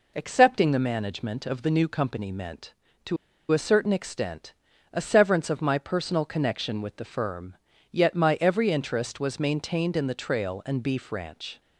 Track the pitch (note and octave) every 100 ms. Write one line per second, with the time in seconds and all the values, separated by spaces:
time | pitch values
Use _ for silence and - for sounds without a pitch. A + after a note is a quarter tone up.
0 | _ - - - B3+ B3 D#3+ C3+ B2+ A#2
1 | G#2 - A#2 A2+ B2+ C3 D3+ D#3+ D#3+ -
2 | C3 G#2 G2 F#2+ F2 E2 - _ _ _
3 | - E3+ _ _ - D#3 - G#3+ G#3 F#3+
4 | - - F#2+ D#2+ - _ _ _ _ -
5 | - A3 G3+ F3+ - D3 D3+ C#3+ - F3+
6 | - E3+ D3+ D#3+ C3+ - - G#2+ G#2 -
7 | A#2 - G#2+ F2+ F#2 - _ _ _ E3
8 | E3+ F3 D#3+ D3+ F3 F#3 A3 D3+ C#3 A#2
9 | A#2+ - C#3 - D3 D3 - E3+ E3+ E3+
10 | C3+ B2 - B2 G2 F#2+ - C3+ A#2+ C3
11 | - G2+ E2 D2+ - - _